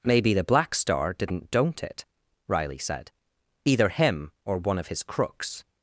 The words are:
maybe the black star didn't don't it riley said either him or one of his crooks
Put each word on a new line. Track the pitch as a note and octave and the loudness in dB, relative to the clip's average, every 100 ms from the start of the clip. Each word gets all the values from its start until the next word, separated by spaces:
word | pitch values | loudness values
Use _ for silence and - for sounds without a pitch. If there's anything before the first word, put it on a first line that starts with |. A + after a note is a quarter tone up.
maybe | B2 A#2+ A2 | 4 4 4
the | G2 | 2
black | E2+ C3 D#3+ | 4 2 2
star | - - D2+ D#2+ | -2 0 0 -2
didn't | F#2 G2 F2+ - | -4 -4 -4 -2
don't | A#2 D#3+ D#3+ | 0 0 -2
it | - - - _ _ _ - | -10 -12 -18 _ _ _ -4
riley | F2 D2 C#2 | -2 -2 -6
said | - C#2+ - _ _ _ _ _ | -6 -6 -10 _ _ _ _ _
either | - G#3+ G#2 | 0 4 2
him | - D#3 D#2+ D2+ _ | 4 0 0 -8 _
or | - F#2+ | -6 -2
one | F#2 F#2+ | 0 -2
of | |
his | E2 E2 | -4 -8
crooks | - - - _ - - _ _ | -6 -4 -4 _ -12 -12 _ _